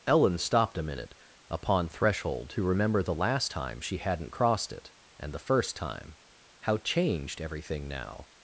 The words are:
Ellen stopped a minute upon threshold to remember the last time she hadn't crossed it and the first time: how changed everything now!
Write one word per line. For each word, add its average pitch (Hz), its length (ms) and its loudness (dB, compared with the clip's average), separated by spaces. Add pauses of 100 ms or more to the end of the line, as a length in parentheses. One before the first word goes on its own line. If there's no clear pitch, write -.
Ellen 131 300 6
stopped 113 400 2
a 82 60 -4
minute 69 300 -6 (360)
upon 92 380 2
threshold 76 640 0
to - 140 -2
remember 98 400 4
the 87 100 0
last 101 380 0
time 65 300 -6
she 90 180 -4
hadn't 82 320 -2
crossed 117 420 0
it - 200 -14 (260)
and 73 160 -8
the - 40 -8
first - 380 2
time: 53 400 -8 (460)
how 107 160 2
changed 98 640 0
everything 78 440 -6
now! 65 440 -8 (140)